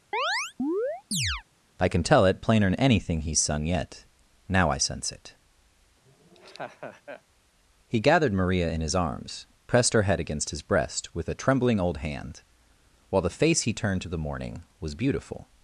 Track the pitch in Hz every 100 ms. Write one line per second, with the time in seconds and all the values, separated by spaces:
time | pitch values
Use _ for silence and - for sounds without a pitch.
0 | _ 427 605 906 1077 - 277 370 508 698
1 | _ - - - - _ _ _ 90 87
2 | 80 143 95 - - 110 98 90 135 104
3 | - 80 78 76 - 76 76 87 - -
4 | - _ _ _ - 95 80 69 - 67
5 | - - - _ _ _ _ _ _ _
6 | 131 _ _ - - - 131 - 123 101
7 | - 135 _ _ _ _ _ _ _ 117
8 | 135 175 147 95 92 92 82 82 78 92
9 | 82 53 - - - _ - 123 123 117
10 | 101 82 78 76 - 73 - 95 60 -
11 | - 85 82 78 - 135 123 107 87 73
12 | 80 67 67 - _ _ _ _ _ _
13 | _ 98 90 - 151 165 - 101 107 92
14 | 87 85 73 67 62 82 - _ 80 76
15 | 131 92 - - - _